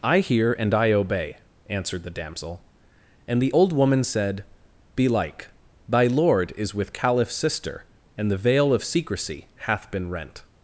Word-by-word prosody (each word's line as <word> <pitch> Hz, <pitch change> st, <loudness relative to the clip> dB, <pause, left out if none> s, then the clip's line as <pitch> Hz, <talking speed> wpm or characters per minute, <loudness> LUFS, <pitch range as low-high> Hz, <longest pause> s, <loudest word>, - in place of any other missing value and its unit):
"I 175 Hz, -, +5 dB
hear 120 Hz, -10 st, +2 dB
and 110 Hz, -3 st, -1 dB
I 110 Hz, +1 st, +4 dB
obey," 100 Hz, -3 st, 0 dB, 0.3 s
answered 95 Hz, -3 st, -5 dB
the 90 Hz, -, -10 dB
damsel 85 Hz, 0 st, -10 dB, 0.6 s
and 120 Hz, 0 st, +1 dB
the 135 Hz, -, +1 dB
old 180 Hz, +4 st, +5 dB
woman 135 Hz, -2 st, +4 dB
said, 100 Hz, -5 st, -2 dB, 0.5 s
"Belike 115 Hz, -, 0 dB, 0.4 s
thy 120 Hz, +1 st, +4 dB
lord 125 Hz, -, +3 dB
is 105 Hz, -1 st, -5 dB
with 100 Hz, -1 st, -4 dB
Caliph's 125 Hz, -1 st, +1 dB
sister 155 Hz, 0 st, -3 dB, 0.3 s
and 105 Hz, -1 st, -1 dB
the 95 Hz, -, 0 dB
veil 130 Hz, +6 st, +4 dB
of -, -, +1 dB
secrecy 155 Hz, -, -4 dB
hath -, -, -3 dB
been 90 Hz, -3 st, -5 dB
rent." 80 Hz, -4 st, -10 dB
110 Hz, 160 wpm, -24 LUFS, 95-130 Hz, 0.6 s, I